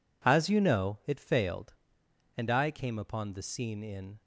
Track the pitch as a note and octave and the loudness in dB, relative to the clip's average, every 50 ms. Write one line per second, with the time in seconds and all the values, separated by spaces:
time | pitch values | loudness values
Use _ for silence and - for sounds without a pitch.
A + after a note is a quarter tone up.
0 | _ _ _ _ - B2+ C#3 E3 D#3+ F#3 G#3 G#3+ G3+ F3+ A#2+ G2 F#2+ G2 G#2 - | _ _ _ _ 4 4 6 6 4 4 2 4 4 4 4 4 2 -2 -4 -6
1 | _ - C#3+ - - - D#3 B2+ G2+ F2+ F2+ - - - - _ _ _ _ _ | _ -6 -6 -6 -2 0 2 2 2 0 -4 -6 -10 -16 -20 _ _ _ _ _
2 | _ _ _ _ _ _ _ - A#2 A2+ A#2+ B2+ C#3+ D#3 D3+ - C3 B2 A2+ G#2+ | _ _ _ _ _ _ _ -6 -2 0 2 2 2 0 -4 -6 -6 -4 -4 -6
3 | G2 - - A2 G#2 G#2 F#2+ G2 F#2 - - - B2 A2+ G#2+ G#2 G#2+ A2 G2 G2 | -6 -6 -6 -6 -6 -6 -8 -8 -10 -10 -6 -6 -6 -6 -6 -8 -8 -8 -10 -10
4 | F#2+ F#2+ G#2 A2 _ | -10 -12 -14 -16 _